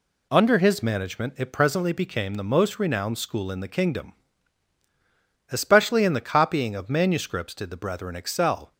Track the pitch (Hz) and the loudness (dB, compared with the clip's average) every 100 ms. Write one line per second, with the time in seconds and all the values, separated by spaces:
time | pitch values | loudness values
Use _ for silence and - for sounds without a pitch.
0 | _ _ _ 151 226 220 196 202 113 104 | _ _ _ 4 6 6 4 2 -2 -2
1 | 95 - 120 - 127 - 147 185 175 170 | -4 -6 -6 -4 -8 2 2 2 -2 -2
2 | 180 120 98 104 98 139 214 - 190 107 | -4 -2 -4 -4 0 2 2 0 -2 -2
3 | 104 113 - 110 95 95 95 - 185 123 | -2 -6 -4 -4 -4 -6 -6 -2 -2 -2
4 | - _ _ _ _ _ _ _ _ _ | -10 _ _ _ _ _ _ _ _ _
5 | _ _ _ _ _ 127 - 208 - 226 | _ _ _ _ _ -6 6 4 6 2
6 | 202 131 - 147 160 160 117 101 95 147 | 2 0 0 2 2 0 -2 -6 -2 0
7 | 185 165 - 90 85 - 92 90 98 90 | 2 0 -2 -6 -6 -10 -10 -8 -8 -8
8 | 92 87 - - 170 101 80 | -8 -10 -8 -2 0 -2 -8